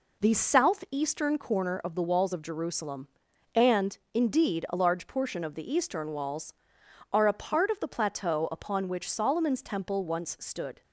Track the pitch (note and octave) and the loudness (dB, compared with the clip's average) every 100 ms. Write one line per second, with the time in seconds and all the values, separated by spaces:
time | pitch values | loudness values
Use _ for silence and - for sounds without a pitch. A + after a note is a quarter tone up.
0 | _ _ G#3+ A3 - C4 C#4 G#4 - C#4 | _ _ 2 4 6 6 6 2 -4 -2
1 | D4+ - D4 D4 - F#3+ F#3 F#3 F3 E3+ | -2 0 0 -2 0 -2 0 -4 -4 -4
2 | E3+ F3+ F#3+ E3+ D#3 D#3+ E3+ - D3+ C#3 | 0 2 2 -2 -6 -6 -4 -4 -6 -10
3 | C#3+ _ _ _ _ A3+ B3 G#3+ G3 - | -12 _ _ _ _ 4 4 4 0 -6
4 | _ A3+ A#3 C#4 D#4 E3 - F3+ F3+ F3+ | _ 0 2 2 2 0 -4 2 2 2
5 | - C4+ C4 F3 D#3+ D3+ - D#4 E4+ E3+ | -4 -4 -4 -4 -6 -6 -4 -2 -2 -6
6 | D3+ D3 C#3 D3 - _ _ _ _ - | -4 -4 -4 -4 -8 _ _ _ _ -20
7 | - G#3+ G#3+ G#3 - D#4 G4+ G#4 D#4+ - | -2 4 4 2 -2 0 2 0 -4 -2
8 | G#3 - F3+ D#3 D#3+ D#3+ - G3 F#3 F3+ | -2 -2 -2 0 0 -4 -4 -2 -2 -4
9 | - - G#3+ E4 D#4+ C4 - G3+ F#3+ G3 | -4 -2 0 2 2 0 -2 -6 -2 -4
10 | F3 E3 E3+ - - - C#3 - _ | -2 -4 -4 -8 -8 -6 -8 -10 _